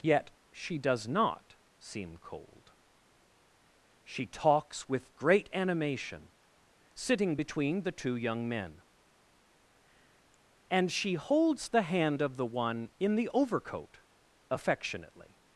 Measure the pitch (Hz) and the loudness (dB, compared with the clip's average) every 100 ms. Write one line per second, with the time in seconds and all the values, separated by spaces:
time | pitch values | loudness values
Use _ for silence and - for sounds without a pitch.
0 | 160 143 - - _ - - 160 135 123 | 6 4 2 -20 _ -14 -8 -2 0 0
1 | 107 175 220 82 _ - _ _ - 110 | 0 2 2 0 _ -20 _ _ -12 -10
2 | 87 82 - 78 - - - _ _ _ | -10 -12 -14 -14 -14 -20 -20 _ _ _
3 | _ _ _ _ _ _ _ _ _ _ | _ _ _ _ _ _ _ _ _ _
4 | - - 117 - 156 147 - - - 131 | -14 -8 -8 2 4 4 2 -14 -4 -4
5 | - - 139 202 - 185 185 170 147 127 | -4 -2 4 4 4 -4 -2 0 -2 -4
6 | - 78 76 _ _ _ _ _ _ - | -8 -12 -16 _ _ _ _ _ _ -10
7 | - 233 196 147 151 - 143 185 185 - | -2 2 2 0 -2 0 0 0 -4 -4
8 | 131 123 117 113 117 117 90 78 _ _ | -2 0 0 0 -2 -2 -6 -12 _ _
9 | _ _ _ _ _ _ _ _ _ _ | _ _ _ _ _ _ _ _ _ _
10 | _ _ _ _ _ _ _ 185 180 - | _ _ _ _ _ _ _ 2 2 0
11 | 202 170 - 294 330 285 - 233 165 180 | -2 -4 2 4 4 0 2 0 2 2
12 | 156 143 143 127 123 120 117 117 113 _ | 2 2 -2 0 -2 0 -2 -2 -6 _
13 | 196 214 226 247 269 156 - 85 73 - | 0 2 2 2 2 0 -4 -10 -10 -20
14 | _ _ _ _ _ 127 - 143 - 92 | _ _ _ _ _ -2 0 -2 -4 -10
15 | 82 - - _ _ | -14 -20 -20 _ _